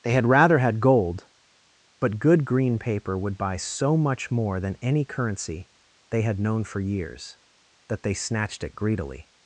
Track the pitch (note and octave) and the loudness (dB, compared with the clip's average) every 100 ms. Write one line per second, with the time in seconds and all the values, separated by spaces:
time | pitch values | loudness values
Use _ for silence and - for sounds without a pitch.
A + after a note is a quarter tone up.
0 | A#2 B2+ A#2 C3+ E3 D#3 C3 A2+ C3 C3 | 2 2 6 6 8 6 4 4 4 4
1 | F2 F2+ - _ _ _ _ _ _ _ | 2 -6 -12 _ _ _ _ _ _ _
2 | B2 G#2+ D3 E3+ C3+ B2+ C3 A2+ - G#2 | -4 2 4 4 2 0 2 0 -2 -4
3 | - F#2+ G2+ F#2+ G2 F#2 - - C#3 D#3+ | -2 -4 -4 -4 -4 -4 -8 -2 0 2
4 | D3 B2+ - A#2 G#2+ F#2+ F#2+ - B2 D3+ | 0 -2 -4 -2 -2 -2 -4 -4 -2 -2
5 | C#3 - A#2+ G2 - E2 - _ _ _ | -2 -4 -4 -4 -8 -10 -12 _ _ _
6 | _ A2+ A2+ G2 G#2 A2 G#2 G2+ G2 G2+ | _ -2 0 0 0 -2 -4 -4 -4 -4
7 | D#2 B1 - - _ _ _ _ - G#2+ | -6 -12 -18 -20 _ _ _ _ -10 -6
8 | G#2 F#2+ - A2+ G#2+ - - - G#2+ G#2 | -4 -4 -4 -4 -4 -8 -12 -4 -2 -2
9 | C#2+ C2 - _ | -6 -12 -20 _